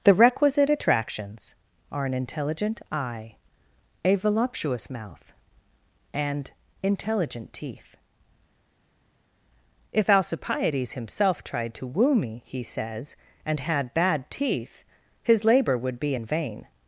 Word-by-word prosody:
The 200 - +10
requisite 280 - +6
attractions 110 - 0 0.4
are 140 -1 -2
an 130 - -2
intelligent 155 - -2
eye, 115 -6 -5 0.7
a 190 +2 +5
voluptuous 210 - 0
mouth, 110 -9 -11 0.8
and 145 -1 -3 0.3
"intelligent 195 - -1
teeth." - - -5 2.0
"If 215 -2 +2
Alcibiades 165 - +2
himself 175 - 0
tried 115 -1 -4
to 130 - -6
woo 235 - +3
me," 115 - -1
he 130 -1 -6
says, 110 +3 -3 0.3
"and 155 -1 -1
had 140 -3 -2
bad 165 -5 +2
teeth, 280 0 -2 0.4
his 225 -2 +4
labor 230 - +5
would 125 0 -4
be 145 -1 -1
in 120 -3 -3
vain." 155 +6 -3
150 Hz, 115 wpm, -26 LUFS, 125-205 Hz, 2.0 s, The